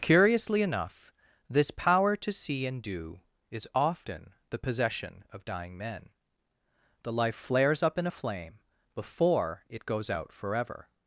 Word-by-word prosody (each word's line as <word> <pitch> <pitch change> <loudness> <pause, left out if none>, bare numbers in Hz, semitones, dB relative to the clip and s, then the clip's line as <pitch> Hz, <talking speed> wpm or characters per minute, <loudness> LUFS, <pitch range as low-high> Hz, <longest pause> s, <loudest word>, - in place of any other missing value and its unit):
Curiously 210 +5 +6
enough, 110 - -5 0.4
this 145 +2 +5
power 190 +4 +4
to 210 0 -5
see 145 -9 0
and 130 -1 -5
do 90 -6 -9 0.3
is - - -1
often - - -1 0.2
the - - -5
possession 115 -5 -3
of 100 -1 -14
dying 90 -1 -9
men. 110 +2 -10 0.9
The 115 - -6
life 115 -1 0
flares 140 +5 +2
up 160 0 +2
in 175 0 0
a - - 0
flame 105 - -8 0.3
before 170 0 0
it 115 -1 -13
goes 110 -2 +1
out - - -5
forever. 110 +4 -5
125 Hz, 145 wpm, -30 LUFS, 105-170 Hz, 0.9 s, Curiously